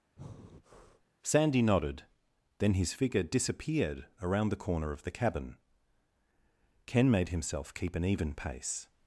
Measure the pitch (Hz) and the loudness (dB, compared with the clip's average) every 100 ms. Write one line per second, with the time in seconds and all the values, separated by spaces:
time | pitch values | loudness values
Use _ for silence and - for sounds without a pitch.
0 | _ - - - - - _ - - _ | _ -18 -18 -16 -20 -20 _ -20 -20 _
1 | _ _ - 147 156 131 113 95 76 69 | _ _ 0 2 4 4 4 4 2 -6
2 | - _ _ _ _ _ 104 98 87 - | -16 _ _ _ _ _ 2 2 0 0
3 | 131 107 85 127 - - - 156 87 69 | 0 0 0 0 0 -4 -4 -2 -2 -4
4 | - _ 90 101 107 92 - 82 76 73 | -12 _ -2 0 0 -2 -2 -2 -2 -6
5 | - - 117 82 65 65 _ _ _ _ | -8 -2 -2 -2 -10 -14 _ _ _ _
6 | _ _ _ _ _ _ _ _ - 120 | _ _ _ _ _ _ _ _ 0 4
7 | 131 104 87 87 - 76 71 - 90 85 | 6 4 2 -2 -4 -6 -8 -6 -4 0
8 | 90 95 80 73 - 64 - - - _ | 0 2 -2 -4 -8 -8 -8 -10 -12 _